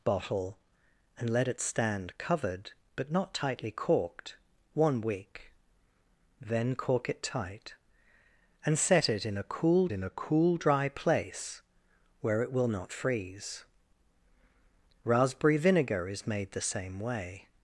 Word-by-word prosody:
Bottle, 95 +3 -1 0.6
and 120 - -3
let 120 +2 +2
it 125 - -3
stand 100 -6 -1
covered, 110 - -2 0.2
but 140 - -5
not 185 +2 0
tightly 125 -5 -3
corked, - - -1 0.4
one 150 -5 +3
week; 100 -3 -6 0.9
then 115 +3 -1
cork 125 -1 0
it - - -4
tight, - - -6 0.9
and 150 0 +3
set 165 -3 +6
it 110 -1 0
in 105 -3 -4
a 100 - -7
cool 175 +3 +4
in 95 -2 -4
a 95 0 -8
cool, 165 +3 +4
dry 140 -4 +3
place, 140 - -1 0.6
where 110 0 +1
it 125 - -4
will 125 -1 +2
not 100 -5 -4
freeze. 100 -6 -4 1.4
Raspberry 130 +6 +4
vinegar 155 - +3
is 100 +2 -7
made 100 -3 -3
the - - -5
same 95 0 -3
way. 105 -5 -6
120 Hz, 135 wpm, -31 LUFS, 100-145 Hz, 1.4 s, set